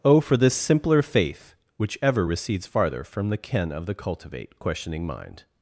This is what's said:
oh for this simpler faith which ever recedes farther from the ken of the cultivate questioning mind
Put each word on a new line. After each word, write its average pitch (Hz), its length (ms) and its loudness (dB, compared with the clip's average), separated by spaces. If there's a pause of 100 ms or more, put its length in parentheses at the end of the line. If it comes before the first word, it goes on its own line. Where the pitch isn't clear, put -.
oh 143 160 8
for 147 160 2
this 123 200 4
simpler 156 480 2
faith - 500 -2 (240)
which - 240 -4
ever 123 240 2
recedes 85 440 -4
farther 71 360 -2
from 104 260 -6
the 104 80 -2
ken 87 340 -4
of 82 160 -8
the 101 80 -6
cultivate - 640 -10
questioning 82 480 -6
mind 50 380 -12 (160)